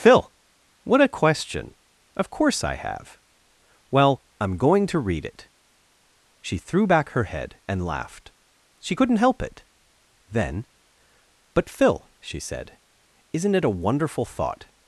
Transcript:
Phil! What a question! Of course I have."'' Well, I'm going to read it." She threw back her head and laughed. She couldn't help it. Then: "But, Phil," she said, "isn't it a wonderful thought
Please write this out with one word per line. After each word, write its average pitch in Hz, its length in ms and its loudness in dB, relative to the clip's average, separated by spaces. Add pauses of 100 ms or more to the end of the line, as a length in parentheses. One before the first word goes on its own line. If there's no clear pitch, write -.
Phil! 240 300 6 (500)
What 262 160 2
a 277 80 6
question! - 680 -2 (420)
Of - 140 -4
course - 320 0
I 147 100 -4
have."'' - 460 -12 (720)
Well, 135 320 2 (160)
I'm 95 180 -2
going 180 300 2
to 151 200 -2
read 82 180 -2
it." - 220 -16 (960)
She - 160 -8
threw 196 300 -2
back 160 220 2
her 120 160 -2
head 71 420 -10
and 92 180 -4
laughed. 71 460 -8 (480)
She - 160 -6
couldn't 240 340 2
help - 160 0
it. - 220 -14 (640)
Then: 98 380 -4 (880)
"But, - 160 -2
Phil," - 520 0
she - 180 -12
said, - 400 -12 (540)
"isn't 190 220 0
it 175 100 2
a 101 160 0
wonderful 131 440 -2
thought - 440 -8 (180)